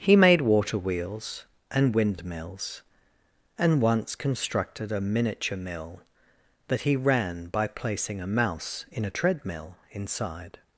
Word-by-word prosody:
He 200 +1 +9
made 180 -4 +9
water 105 -3 +3
wheels 95 +3 -5 0.2
and 135 -3 +3
windmills, 90 -4 -3 0.8
and 160 -6 +4
once 115 -1 +2
constructed 120 -5 -2
a 105 - -1
miniature 105 -1 -1
mill 85 -1 -9 0.7
that - - 0
he 145 -1 +3
ran 110 -11 +1
by 110 +3 0
placing 105 -2 -4
a 90 - -7
mouse 105 -4 -2
in 110 - -4
a 100 - -5
treadmill 95 - -2
inside. 100 -4 -6
105 Hz, 130 wpm, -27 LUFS, 90-120 Hz, 0.8 s, He